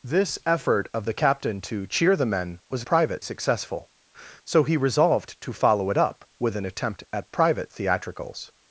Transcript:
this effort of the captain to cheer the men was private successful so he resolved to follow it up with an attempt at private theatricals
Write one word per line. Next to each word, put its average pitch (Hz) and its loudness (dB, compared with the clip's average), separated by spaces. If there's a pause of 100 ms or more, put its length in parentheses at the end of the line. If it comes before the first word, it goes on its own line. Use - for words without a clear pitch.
this 170 -2
effort 143 0
of 110 -4
the 110 -2
captain 123 0
to 101 -6
cheer 170 2
the 147 2
men 90 -2
was 120 -6
private 151 0
successful - -4 (540)
so 160 4
he 156 2
resolved 139 2
to 117 -10
follow 104 2
it 110 2
up - 0 (120)
with 110 0
an 98 -4
attempt 104 -6
at 104 -6
private 160 0
theatricals - -4 (180)